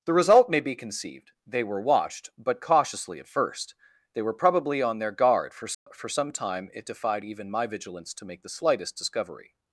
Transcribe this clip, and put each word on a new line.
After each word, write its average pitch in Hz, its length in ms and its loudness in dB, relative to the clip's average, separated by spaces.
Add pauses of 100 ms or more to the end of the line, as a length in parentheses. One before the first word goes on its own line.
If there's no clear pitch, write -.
The 165 80 0
result 196 360 8
may 156 120 2
be 139 120 -6
conceived. 95 580 -12 (140)
They 120 180 -4
were 101 180 -4
watched, 110 560 0
but 123 240 -2
cautiously 131 580 0
at - 80 -16
first. - 480 -4 (380)
They 117 80 -4
were 107 120 -2
probably 147 480 2
on 113 180 -2
their 107 120 -4
guard; 104 420 4
for, - 140 -12
for - 420 -12
some 147 220 -4
time 95 420 -6
it 110 120 -14
defied 104 400 -4
even 104 260 -12
my 113 160 -2
vigilance 98 460 -12
to - 120 -16
make 90 160 -14
the - 80 -18
slightest 131 460 -2
discovery. 87 600 -8 (180)